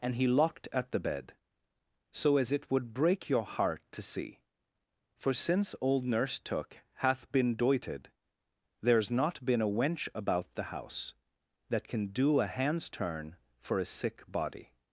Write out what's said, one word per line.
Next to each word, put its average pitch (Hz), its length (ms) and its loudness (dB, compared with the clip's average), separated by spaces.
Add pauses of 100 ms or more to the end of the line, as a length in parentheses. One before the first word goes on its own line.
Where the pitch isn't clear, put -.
And 123 140 -2
he 127 120 2
locked 139 460 2
at 127 180 -2
the 101 80 0
bed 73 340 -4 (760)
so 143 260 2
as 131 140 2
it 143 180 -2
would 127 240 0
break 165 360 0
your 123 140 2
heart 90 380 0 (100)
to - 100 -8
see, 65 400 -4 (760)
for 135 160 0
since 185 460 0
old 135 240 2
Nurse 123 360 0
Took - 400 -6 (160)
hath - 360 0
been 123 240 2
doited, 120 540 -2 (720)
there's 110 280 4
not 131 360 -2
been 120 160 4
a 110 60 2
wench 123 460 0
about 95 420 -2
the - 80 -4
house - 500 -6 (560)
that 113 180 -2
can 104 200 -2
do 135 320 2
a 104 80 2
hand's 143 420 -2
turn 80 500 -6 (240)
for 101 180 -2
a 90 60 0
sick - 420 -4
body." - 460 -4 (200)